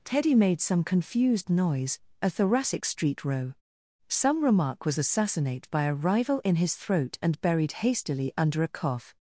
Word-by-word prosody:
Teddy 290 +2 +2
made 190 -7 +5
some 175 0 +1
confused 195 +5 0
noise, 150 -7 0 0.2
a 195 - +2
thoracic 215 +9 0
street 145 -3 -2
row; 135 -2 -3 0.6
some 295 +3 +2
remark 185 - +2
was 150 -2 0
assassinate 150 - -1
by 150 -2 0
a 145 0 0
rival 220 - 0
in 190 -3 +2
his 170 -1 +1
throat 160 -11 -2
and 165 -2 -1
buried 165 -4 +1
hastily 150 - -2
under 155 0 +1
a - - +1
cough. 125 -8 -6
170 Hz, 160 wpm, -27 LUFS, 145-215 Hz, 0.6 s, made